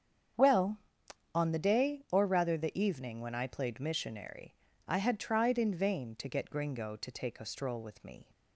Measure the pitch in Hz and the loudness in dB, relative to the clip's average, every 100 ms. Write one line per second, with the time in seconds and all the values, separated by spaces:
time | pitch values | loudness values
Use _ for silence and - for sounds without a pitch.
0 | _ _ _ - 277 214 190 214 _ _ | _ _ _ 6 6 8 2 -4 _ _
1 | _ - _ 170 165 160 185 226 285 285 | _ -20 _ 0 2 2 4 4 2 -2
2 | - 190 202 180 170 160 156 - 208 135 | 0 2 4 2 2 0 -2 0 0 0
3 | 123 113 117 120 131 - 127 113 151 160 | -6 -6 -6 -4 -4 -2 -4 -2 -4 -2
4 | - 110 - - - _ _ _ - 185 | -4 -8 -10 -12 -16 _ _ _ -4 0
5 | 208 214 - 220 233 233 220 170 196 175 | 0 -2 -2 2 2 2 0 2 0 0
6 | 120 110 135 139 - 147 147 123 107 107 | -4 -8 -4 -4 -4 -4 -4 -4 -6 -6
7 | - - 123 - 110 - 131 120 110 - | -10 -6 -6 -6 -12 -6 -4 -4 -8 -12
8 | - 62 - _ _ | -16 -16 -20 _ _